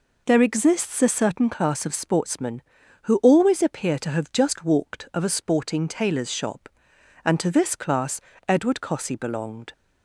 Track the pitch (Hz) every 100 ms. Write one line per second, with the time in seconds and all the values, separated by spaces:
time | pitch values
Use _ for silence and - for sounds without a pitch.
0 | _ _ - 240 240 226 302 349 - -
1 | 247 - 214 - 240 - 160 147 156 -
2 | - 175 - - 123 120 _ _ _ _
3 | - 226 247 302 381 359 339 - 185 147
4 | 160 151 151 - 269 - 165 147 - -
5 | - 175 185 - - 160 - 156 160 -
6 | 220 143 120 - 120 - - _ _ _
7 | _ _ - 165 180 220 359 - - 135
8 | 131 - _ _ - 185 233 262 - 151
9 | - 123 120 113 110 113 117 _ _ _